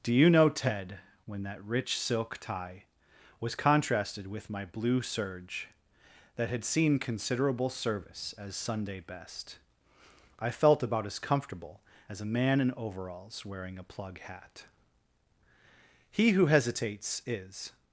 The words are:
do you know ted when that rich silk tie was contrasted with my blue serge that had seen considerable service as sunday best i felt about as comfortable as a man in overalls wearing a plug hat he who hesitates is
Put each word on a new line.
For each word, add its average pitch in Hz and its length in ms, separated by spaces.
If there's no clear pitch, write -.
do 117 100
you 147 180
know 160 180
ted 101 480
when 101 160
that 98 200
rich 117 360
silk 113 420
tie 92 440
was 117 140
contrasted 123 720
with 104 240
my 101 160
blue 120 380
serge 92 640
that 117 120
had 117 160
seen 156 320
considerable 127 720
service - 640
as 101 200
sunday 101 440
best - 600
i 117 100
felt 151 320
about 110 240
as 101 140
comfortable 90 640
as 104 120
a 107 100
man 131 300
in 127 160
overalls 95 680
wearing 92 320
a 90 60
plug 95 380
hat - 460
he 220 200
who 185 160
hesitates 117 800
is 95 460